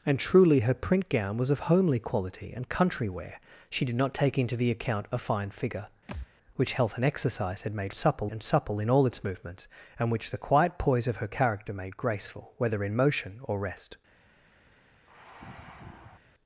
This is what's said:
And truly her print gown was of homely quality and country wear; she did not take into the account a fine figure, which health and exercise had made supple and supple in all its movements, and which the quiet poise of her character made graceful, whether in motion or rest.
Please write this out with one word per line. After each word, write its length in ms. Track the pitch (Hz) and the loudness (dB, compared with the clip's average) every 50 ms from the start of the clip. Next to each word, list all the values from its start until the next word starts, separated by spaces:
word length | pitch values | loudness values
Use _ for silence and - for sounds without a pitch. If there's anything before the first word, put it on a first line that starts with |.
| _ | _
And 140 | 156 139 127 | 0 2 2
truly 420 | - - - 185 190 165 147 131 | 2 6 8 8 8 8 6 4
her 120 | 107 123 120 | 4 2 0
print 360 | - - - 180 190 190 _ | 0 0 0 0 0 2 _
gown 280 | - 117 101 98 104 | -2 0 0 0 -2
was 140 | 117 127 135 | -2 0 0
of 100 | 143 - | 0 -2
homely 380 | - - 165 185 196 170 131 110 | 2 4 4 4 6 4 2 0
quality 540 | - - - 107 92 92 - - 95 90 - | -2 -2 -2 -2 -2 -4 -8 -10 -14 -12 -10
and 160 | 120 117 _ | -10 -8 _
country 380 | - - 180 180 - - 123 | 0 2 2 2 2 -2 -4
wear; 320 | 101 90 85 78 - - - _ - - - - _ | -4 -4 -6 -10 -12 -14 -18 _ -20 -20 -20 -12 _
she 160 | - - 147 | -2 -2 0
did 100 | 123 117 | 0 0
not 200 | 120 135 135 - | 0 0 0 2
take 220 | - 147 135 - | 2 0 2 2
into 200 | 139 123 113 123 | 0 0 0 0
the 140 | 113 123 120 | 0 0 0
account 360 | 113 110 - - 110 104 101 - | 0 -2 -2 -2 -2 -2 -4 -4
a 80 | - 120 | -6 -6
fine 320 | - - 117 101 101 101 | -2 -2 -2 -2 -2 -6
figure, 360 | - - - 113 - 98 101 - _ _ _ - - - - _ _ _ _ _ _ | -6 -6 -6 -6 -6 -8 -10 -12 _ _ _ -12 -12 -12 -12 _ _ _ _ _ _
which 180 | - 131 - - | -2 -2 -2 2
health 200 | - 123 107 - | 0 0 0 0
and 80 | - 120 | 0 0
exercise 600 | 143 - - - 127 - - 104 90 92 - - | 0 0 0 -2 0 0 0 -2 -4 -4 -4 -6
had 100 | - 101 | -6 -6
made 200 | 107 98 98 - | -6 -6 -4 -4
supple 380 | - - 156 - - 107 104 | 2 2 2 2 2 -6 -6
and 120 | 113 110 | -4 -4
supple 380 | - - - 147 - - 104 104 | -2 0 0 0 0 -2 -4 -2
in 100 | 107 113 | 2 4
all 160 | 127 139 135 | 6 6 6
its 180 | 123 - - - | 4 2 -2 -4
movements, 440 | 104 92 - - 85 87 - - - - - - - - - | -6 -6 -6 -10 -12 -10 -10 -12 -14 -16 -20 -20 -20 -4 -2
and 120 | 120 117 | 0 0
which 200 | 117 110 - - | 0 -2 -2 -6
the 60 | - | -6
quiet 400 | - - - 139 147 165 165 - | -8 0 4 4 4 4 4 0
poise 300 | - - 147 127 123 113 | 0 0 2 2 2 0
of 100 | 127 110 | -2 -4
her 100 | - 113 | -4 -6
character 460 | 101 - - 135 120 107 98 - - 101 | -8 0 0 0 0 0 -2 -8 -10 -10
made 240 | 98 92 95 95 | -8 -10 -10 -10
graceful, 560 | - - 120 107 98 - - - 104 - - _ | -4 -2 -2 -2 -2 -6 -8 -8 -14 -18 -18 _
whether 260 | - 127 113 110 101 101 | -2 -2 0 0 -2 -2
in 120 | 101 104 | -2 0
motion 440 | 120 131 147 143 - - 92 98 117 135 | 2 2 2 2 0 -6 -8 -14 -14 -6
or 160 | - 104 98 | -6 -4 -4
rest. 380 | 101 92 - - - - - _ _ _ _ _ _ _ _ _ _ _ _ _ _ _ _ _ _ _ _ _ _ _ - - - - - - - - - - - - - - - - - - - - - _ _ _ _ _ _ | -4 -6 -8 -10 -12 -14 -14 _ _ _ _ _ _ _ _ _ _ _ _ _ _ _ _ _ _ _ _ _ _ _ -20 -20 -20 -20 -20 -20 -20 -18 -18 -20 -20 -20 -20 -20 -20 -20 -20 -20 -20 -20 -20 _ _ _ _ _ _